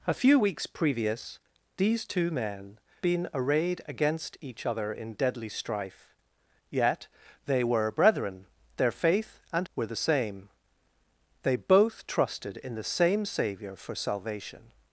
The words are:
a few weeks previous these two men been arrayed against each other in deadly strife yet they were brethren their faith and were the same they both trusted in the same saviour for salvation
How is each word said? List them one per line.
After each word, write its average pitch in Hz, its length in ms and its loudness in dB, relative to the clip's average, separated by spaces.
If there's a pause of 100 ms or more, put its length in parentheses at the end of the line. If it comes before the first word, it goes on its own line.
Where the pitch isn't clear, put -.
a 165 80 2
few 277 240 6
weeks 202 260 0
previous 117 720 -2 (380)
these 220 280 0
two 175 260 -2
men 104 480 -4 (220)
been 175 320 0
arrayed 151 540 0
against 151 520 -2
each 131 280 -8
other 107 260 -2
in 110 220 -8
deadly 117 340 -2
strife - 640 -8 (560)
yet 131 380 0 (400)
they 131 160 2
were 113 280 2
brethren 113 540 2 (320)
their 123 140 2
faith 175 500 0 (140)
and 170 220 -2
were 123 100 -2
the 107 100 -8
same 107 540 -2 (920)
they 131 120 2
both 196 520 4
trusted - 500 -2
in 127 160 -8
the 110 100 -6
same 196 440 0
saviour 101 480 -4
for 110 200 -10
salvation 107 760 -6 (220)